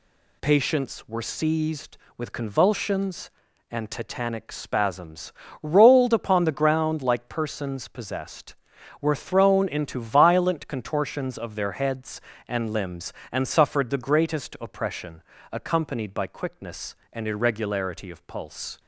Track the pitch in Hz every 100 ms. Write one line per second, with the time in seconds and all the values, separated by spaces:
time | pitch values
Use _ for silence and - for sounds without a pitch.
0 | _ _ _ _ 147 147 - 151 135 -
1 | - 113 - - 156 160 156 151 - -
2 | _ - 117 - 110 104 190 208 - 196
3 | 196 175 - _ _ _ _ 117 110 -
4 | 117 - 120 113 - - - 107 101 90
5 | 82 80 - - - - 151 180 233 262
6 | 247 214 - 185 165 135 151 160 156 156
7 | 127 120 _ - 151 - 139 135 - -
8 | 107 90 78 - - - _ _ - -
9 | 147 147 - 185 196 190 190 151 147 131
10 | 113 135 165 180 180 165 - 135 - 147
11 | 143 - 131 117 113 107 101 98 135 131
12 | - - - - - 120 113 110 95 87
13 | - - - 131 131 - 147 143 123 135
14 | 120 151 165 156 - - 117 - 107 -
15 | 87 82 _ - - 113 - 165 156 120
16 | 107 104 98 - - _ 92 - - -
17 | _ 117 110 107 120 110 104 101 95 87
18 | 92 85 - - 78 - - -